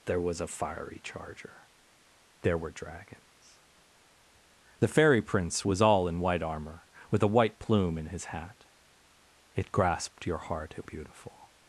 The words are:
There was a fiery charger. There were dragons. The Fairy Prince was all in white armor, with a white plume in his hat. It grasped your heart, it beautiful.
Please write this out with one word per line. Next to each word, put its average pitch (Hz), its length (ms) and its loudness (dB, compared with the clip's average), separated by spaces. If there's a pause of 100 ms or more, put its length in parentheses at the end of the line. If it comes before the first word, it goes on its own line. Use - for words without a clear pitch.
There 90 160 0
was 87 200 -2
a 85 60 -4
fiery 76 560 -8
charger. - 640 -16 (720)
There 87 160 2
were 80 140 -6
dragons. - 880 -18 (1200)
The 117 80 4
Fairy 151 340 6
Prince 90 460 -2
was 98 160 2
all 104 260 6
in 85 140 -2
white 87 200 0
armor, 78 460 -8 (240)
with 104 100 2
a 110 60 4
white 110 320 4
plume 92 380 2
in 78 100 -6
his 85 180 -10
hat. 82 400 -12 (880)
It - 200 -2
grasped - 520 0
your 82 120 -2
heart, 80 400 -8
it - 100 -14
beautiful. - 680 -16 (180)